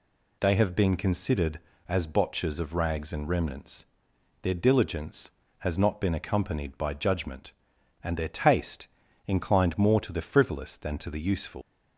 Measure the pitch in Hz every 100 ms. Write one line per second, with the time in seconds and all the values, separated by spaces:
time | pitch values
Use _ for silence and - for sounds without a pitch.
0 | _ _ _ _ 98 98 101 92 98 92
1 | 98 90 - 113 82 76 _ _ - 92
2 | 80 101 92 - 85 76 78 82 82 78
3 | 73 78 73 87 80 67 - - - _
4 | _ _ _ _ 92 90 123 135 90 80
5 | 80 - - _ _ _ 92 85 104 -
6 | 92 78 - 104 95 76 69 - 76 73
7 | 98 90 71 65 - _ _ _ _ _
8 | 87 82 80 - 151 104 - - - _
9 | _ _ - 92 - 98 90 80 101 107
10 | - 82 - 139 131 71 67 - 78 73
11 | - 78 85 95 - - - _ _